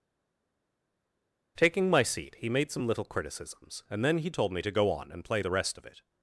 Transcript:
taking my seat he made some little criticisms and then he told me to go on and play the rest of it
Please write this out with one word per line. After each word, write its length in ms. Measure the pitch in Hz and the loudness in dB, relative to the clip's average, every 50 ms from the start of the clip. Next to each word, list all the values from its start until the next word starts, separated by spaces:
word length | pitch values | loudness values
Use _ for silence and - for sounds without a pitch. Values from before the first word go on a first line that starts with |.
| _ _ _ _ _ _ _ _ _ _ _ _ _ _ _ _ _ _ _ _ _ _ _ _ _ _ _ _ _ _ _ | _ _ _ _ _ _ _ _ _ _ _ _ _ _ _ _ _ _ _ _ _ _ _ _ _ _ _ _ _ _ _
taking 320 | - 160 170 - 196 185 185 | 4 4 4 6 2 2 4
my 140 | 175 143 | 4 4
seat 340 | 113 - - - 76 69 - - | 4 2 -2 -6 -8 -12 -12 -6
he 100 | - 113 | -4 -2
made 220 | 120 135 147 - | 0 0 0 -2
some 160 | - 143 131 | -4 -4 0
little 180 | 117 107 - 101 | 0 0 0 -2
criticisms 800 | _ - 98 78 73 - - - - - _ - - - - - _ | _ -4 -4 -4 -4 -10 -12 -12 -14 -16 _ -16 -14 -14 -14 -10 _
and 160 | 101 104 117 | -4 0 0
then 140 | 147 165 165 | 2 0 0
he 120 | 156 180 | -2 -4
told 220 | 156 - 110 92 | -2 0 -2 0
me 80 | 92 87 | 0 -2
to 100 | 85 104 | -4 0
go 200 | 95 107 104 101 | 2 4 4 4
on 200 | 85 73 - 71 | 2 -2 -8 -12
and 140 | 80 87 - | -12 -14 -6
play 160 | - 117 104 | -2 -2 -2
the 140 | 92 90 | 0 0
rest 260 | 90 95 - - - - | 0 0 0 -2 -6 -8
of 80 | - | -16
it 160 | - - - _ _ _ _ | -20 -20 -20 _ _ _ _